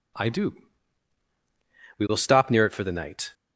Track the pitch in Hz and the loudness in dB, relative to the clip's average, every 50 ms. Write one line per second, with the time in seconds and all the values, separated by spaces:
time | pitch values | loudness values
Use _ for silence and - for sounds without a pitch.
0 | _ _ _ - 101 117 117 185 208 - - - _ _ _ _ _ _ _ _ | _ _ _ -4 -4 -2 -2 -2 -4 -4 -6 -10 _ _ _ _ _ _ _ _
1 | _ _ _ _ _ _ _ _ _ _ _ _ _ _ _ _ - - - - | _ _ _ _ _ _ _ _ _ _ _ _ _ _ _ _ -20 -20 -6 -6
2 | 104 101 107 - - - 135 131 127 - 123 113 110 101 - - 101 95 87 85 | -2 -2 0 -2 2 4 4 4 4 4 4 2 2 2 0 -6 -6 -6 -6 -8
3 | 78 73 - - - - - _ _ _ _ | -8 -10 -10 -10 -10 -10 -12 _ _ _ _